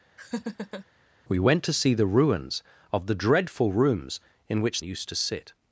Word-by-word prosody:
We 95 -2 +1
went 150 - +4
to 165 - -1
see 135 -3 +3
the 110 -2 +2
ruins 105 - +1 0.3
of 90 - -2
the 110 - 0
dreadful 120 - +2
rooms 110 - +1 0.3
in 110 0 -1
which 120 0 -1
used 95 +2 -8
to - - -8
sit. - - -3
115 Hz, 155 wpm, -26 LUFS, 95-135 Hz, 0.3 s, went